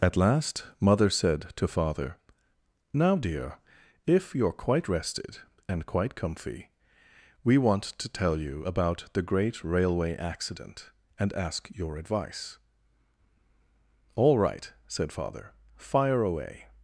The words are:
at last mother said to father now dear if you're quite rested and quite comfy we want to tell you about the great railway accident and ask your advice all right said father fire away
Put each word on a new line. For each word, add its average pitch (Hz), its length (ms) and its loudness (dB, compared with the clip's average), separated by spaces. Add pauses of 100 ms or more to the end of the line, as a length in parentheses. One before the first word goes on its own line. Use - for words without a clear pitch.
at 90 140 2
last 113 460 2 (160)
mother 101 320 6
said 78 460 0
to 95 100 0
father 78 500 -2 (760)
now 175 240 2
dear 104 440 -4 (480)
if 185 260 2
you're 107 320 0
quite 143 240 2
rested - 480 -4 (320)
and 85 160 -2
quite 95 300 -2
comfy - 560 -8 (720)
we 127 160 6
want 107 240 4
to - 260 -10
tell 85 280 0
you 76 260 -6
about 87 480 -2
the 98 100 0
great 98 400 0
railway 87 540 2
accident - 760 -10 (280)
and 101 160 0
ask 85 400 -6
your 80 240 -6
advice 85 600 -6 (1600)
all 131 220 6
right 85 340 0 (160)
said - 240 -4
father 52 400 -10 (240)
fire 135 480 0
away 78 440 -4 (160)